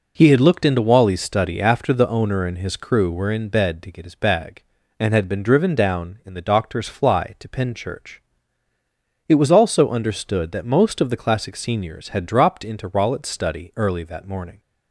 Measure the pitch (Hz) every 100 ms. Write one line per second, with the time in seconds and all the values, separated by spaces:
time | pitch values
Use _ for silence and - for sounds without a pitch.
0 | _ - 156 131 147 180 151 123 110 127
1 | 110 92 - 101 87 87 104 120 - 123
2 | 120 113 107 98 90 90 95 - - 120
3 | 90 85 98 110 110 107 95 82 92 87
4 | 90 - 107 85 - - _ _ _ _
5 | 107 110 92 101 101 139 185 139 95 90
6 | 85 101 - 90 87 104 - 120 - -
7 | 131 92 - - - - 127 117 92 87
8 | - - _ _ _ _ _ _ _ _
9 | _ _ - 151 143 180 226 - 147 117
10 | 110 101 - 95 80 90 113 143 220 -
11 | 135 117 - 110 - - - 113 87 78
12 | - 104 87 113 170 - 107 107 92 98
13 | 107 139 - - 87 78 87 - 104 87
14 | 82 - 98 95 90 101 _ _ _